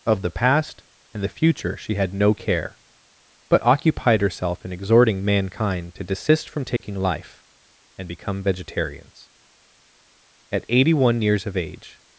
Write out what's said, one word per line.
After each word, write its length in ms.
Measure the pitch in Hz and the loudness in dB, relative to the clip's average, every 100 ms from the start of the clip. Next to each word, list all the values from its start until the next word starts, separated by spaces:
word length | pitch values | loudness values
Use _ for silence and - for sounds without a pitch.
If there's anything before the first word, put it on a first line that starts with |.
Of 200 | - 104 | 0 0
the 80 | 92 | -2
past 520 | - 123 143 - - _ _ _ | -2 2 2 -2 -14 _ _ _
and 100 | 104 | -6
the 60 | 98 | -6
future 480 | - 160 - - - | 0 0 0 -4 -6
she 180 | - | -4
had 160 | 101 92 | -2 -2
no 220 | 98 104 | 2 2
care, 460 | 107 - 85 - - _ _ _ _ _ _ _ | 2 0 -2 -4 -14 _ _ _ _ _ _ _
but 120 | 170 | 2
occupied 600 | 123 139 160 - 123 110 | 4 2 2 0 2 2
herself 440 | 98 - 90 87 | 2 -2 -4 -4
in 60 | 95 | -8
exhorting 520 | 90 98 117 120 95 | -10 4 6 6 2
mankind 720 | 101 101 95 - 104 92 85 - | 0 0 0 -4 -2 -2 -6 -12
to 80 | 92 | -6
desist 420 | 95 - 156 - | -4 2 0 0
from 160 | 151 | -8
taking 320 | - 120 - 98 | -4 -6 -6 -2
life 480 | 95 82 - - _ _ _ _ _ - | -2 -2 -8 -20 _ _ _ _ _ -14
and 100 | 90 | -12
become 340 | 85 - 98 | -8 -6 -2
vegetarians. 880 | 95 90 85 - 78 73 - - - _ _ _ _ _ _ _ _ _ _ _ _ | -2 -4 -6 -6 -6 -8 -20 -20 -20 _ _ _ _ _ _ _ _ _ _ _ _
At 140 | 98 - | -6 0
eighty 240 | 123 139 | 2 4
one 280 | 156 127 120 | 4 2 2
years 240 | 107 104 107 | 2 0 0
of 120 | 95 | -4
age 420 | 85 92 - - _ | -6 -10 -18 -20 _